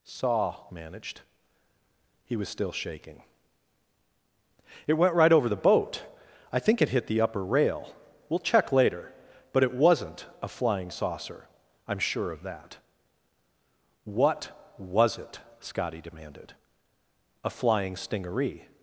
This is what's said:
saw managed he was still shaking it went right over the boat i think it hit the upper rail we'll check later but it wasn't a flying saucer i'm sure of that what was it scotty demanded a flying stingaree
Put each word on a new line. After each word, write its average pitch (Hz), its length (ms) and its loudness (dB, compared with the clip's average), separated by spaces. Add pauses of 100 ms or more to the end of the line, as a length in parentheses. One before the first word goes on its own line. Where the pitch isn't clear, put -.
saw 113 680 -2
managed 85 500 -14 (1040)
he 123 100 -4
was 104 120 -4
still 95 240 -4
shaking 78 520 -12 (1600)
it 156 80 2
went 165 200 4
right 165 180 8
over 131 180 6
the 101 60 0
boat - 480 2 (480)
i 127 80 2
think 226 200 2
it 131 100 4
hit 117 160 0
the 110 140 0
upper 110 240 0
rail 101 500 0 (360)
we'll 170 100 -2
check - 320 2
later 120 400 2 (400)
but 131 120 4
it 123 100 0
wasn't 127 520 2 (160)
a 101 60 -6
flying 98 420 -2
saucer - 580 -6 (400)
i'm 101 120 -4
sure 98 320 -4
of 78 100 -12
that 85 360 -12 (1300)
what 123 480 0 (260)
was 98 400 2
it - 220 -16 (200)
scotty 82 420 -8
demanded 78 520 -16 (920)
a 107 60 -2
flying 101 460 0
stingaree 92 720 -6 (140)